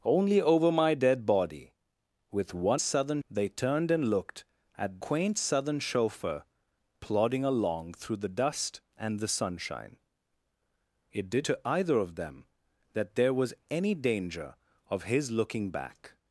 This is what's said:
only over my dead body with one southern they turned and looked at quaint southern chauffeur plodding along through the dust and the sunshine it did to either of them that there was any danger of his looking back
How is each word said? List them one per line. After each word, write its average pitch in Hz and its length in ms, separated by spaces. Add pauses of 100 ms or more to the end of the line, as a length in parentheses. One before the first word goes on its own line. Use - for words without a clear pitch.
only 196 380
over 165 300
my 160 220
dead 127 320
body 87 480 (580)
with 101 220
one 95 280
southern 143 500
they 101 180
turned 147 440
and 151 180
looked - 340 (320)
at 95 240
quaint 180 380
southern 143 420
chauffeur 101 640 (560)
plodding 117 440
along 87 500
through - 240
the 101 100
dust 123 520 (160)
and 110 240
the 107 80
sunshine 87 720 (1120)
it 95 180
did 127 160
to 147 240
either 156 340
of 90 160
them 78 320 (460)
that 107 220
there 127 200
was 127 200 (160)
any 190 240
danger 92 600 (340)
of 98 160
his 127 260
looking 110 400
back - 460 (140)